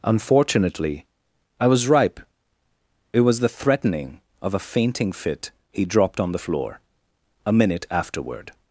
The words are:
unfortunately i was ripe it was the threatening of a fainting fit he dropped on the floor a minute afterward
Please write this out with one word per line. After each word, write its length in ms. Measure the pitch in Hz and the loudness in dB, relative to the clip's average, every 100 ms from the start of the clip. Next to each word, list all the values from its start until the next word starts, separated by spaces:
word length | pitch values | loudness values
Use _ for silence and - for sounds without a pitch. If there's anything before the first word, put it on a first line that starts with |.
unfortunately 1000 | 107 113 - 135 143 113 92 - 80 73 _ _ _ _ _ _ | 2 0 4 4 4 0 0 -2 -6 -6 _ _ _ _ _ _
i 80 | 123 | 2
was 200 | 127 123 | 2 4
ripe 320 | 147 107 - - _ _ _ _ _ _ _ _ | 4 2 -2 -20 _ _ _ _ _ _ _ _
it 100 | 120 | 2
was 180 | 120 117 | 2 2
the 100 | 120 | -2
threatening 720 | - 139 139 117 80 67 - _ _ | -2 0 0 0 -4 -8 -16 _ _
of 120 | 98 | -6
a 60 | 95 | -6
fainting 520 | - 123 117 - 101 | -4 -2 -2 -2 -6
fit 400 | - 85 71 - _ _ | -4 -6 -6 -12 _ _
he 140 | - | -6
dropped 340 | 92 107 95 - | 0 2 2 0
on 120 | 92 | -4
the 80 | 87 | -4
floor 440 | - 78 58 - _ _ _ _ _ _ | -4 -4 -4 -10 _ _ _ _ _ _
a 80 | 104 | 0
minute 340 | 113 104 85 - | 2 2 -2 -2
afterward 640 | 87 - - 64 57 - _ _ | -4 -4 -10 -10 -12 -16 _ _